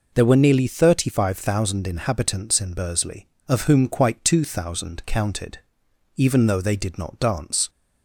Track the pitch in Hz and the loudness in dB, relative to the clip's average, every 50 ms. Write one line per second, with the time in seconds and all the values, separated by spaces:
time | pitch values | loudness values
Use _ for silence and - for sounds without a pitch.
0 | _ _ _ 123 120 117 131 135 139 143 135 131 131 117 - - 160 165 175 - | _ _ _ 2 4 6 6 6 6 6 4 2 0 -2 0 2 4 4 4 2
1 | - - - - 101 95 95 - - - 101 104 110 98 98 98 92 92 85 82 | 0 -4 -2 0 0 0 -2 -4 -4 -2 -2 0 -2 -2 -2 -4 -4 -6 -8 -6
2 | - - 123 - - - - 95 104 113 - - 101 90 87 95 92 85 85 85 | -4 -4 -2 -2 -2 -4 -4 -6 -4 -2 -2 -2 -2 -4 -6 -6 -6 -4 -4 -4
3 | - 82 - - - _ _ _ _ - 131 117 - - 151 135 131 123 - - | -4 -4 -10 -14 -18 _ _ _ _ -2 -2 0 4 4 4 4 4 0 0 0
4 | 139 113 107 _ _ - 170 165 151 - - 95 85 85 85 - 85 85 85 - | 0 0 0 _ _ 0 0 0 0 -2 -6 -8 -8 -6 -8 -8 -8 -10 -12 -12
5 | - - - 113 104 104 - - - - - - _ _ _ _ _ _ _ _ | -4 -2 0 0 0 -2 -4 -6 -10 -12 -14 -20 _ _ _ _ _ _ _ _
6 | _ _ _ - 135 131 135 131 117 110 101 92 92 107 104 98 - 95 82 - | _ _ _ 0 0 4 4 4 4 4 2 0 0 -2 -2 -2 -4 -8 -6 -8
7 | 85 - - _ 123 117 98 80 76 - - - - - _ _ _ _ _ _ | -10 -10 -6 _ -2 -2 -2 -4 -8 -6 -4 -4 -4 -6 _ _ _ _ _ _